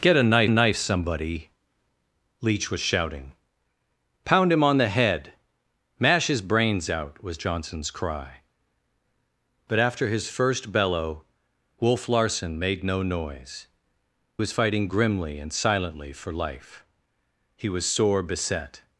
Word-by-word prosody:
"Get 180 -3 +7
a 135 - +6
knife 115 -1 +6
knife 115 -2 +5
somebody!" 85 -5 -3 0.9
Leach 105 -2 0
was - - -3
shouting. 75 -8 -2 0.9
"Pound 185 +1 +5
him 160 -2 +5
on 145 -1 +5
the 120 -3 +4
head! 100 - +1 0.7
Mash 175 0 +5
his 145 -6 0
brains 105 -2 +1
out!" 80 -1 -6
was 85 -4 -8
Johnson's 80 -2 -5
cry. 70 -7 -8 1.3
But 110 - +1
after 120 +1 +1
his 110 0 -2
first 130 -2 -1
bellow, 80 -6 -1 0.5
Wolf 120 +1 +1
Larsen 110 -8 0
made 95 +2 -2
no 95 0 -1
noise. 85 -6 -7 0.7
Was 110 -2 -3
fighting 105 -3 +1
grimly 95 -7 -1
and 75 +1 -11
silently 85 -7 -1
for - - -10
life. - - -8 0.7
He 110 - -5
was 90 -3 -3
sore 100 +2 +2
beset. 85 - -4
95 Hz, 130 wpm, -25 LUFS, 80-115 Hz, 1.3 s, Get